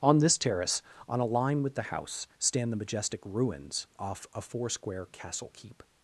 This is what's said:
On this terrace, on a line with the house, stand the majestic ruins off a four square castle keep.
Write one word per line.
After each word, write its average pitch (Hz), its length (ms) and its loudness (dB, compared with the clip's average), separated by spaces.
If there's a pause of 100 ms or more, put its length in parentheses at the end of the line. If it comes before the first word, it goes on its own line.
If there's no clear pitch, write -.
On 147 140 10
this 156 220 6
terrace, 90 420 0 (260)
on 120 120 0
a 123 60 2
line 127 360 2
with 139 140 -2
the 120 80 -2
house, - 420 -8 (120)
stand 120 340 0
the 107 60 -2
majestic 104 480 -4
ruins 95 600 -4 (120)
off 98 360 -8
a 110 60 -6
four 120 300 -6
square 92 360 -6
castle - 460 -12
keep. - 320 -20 (200)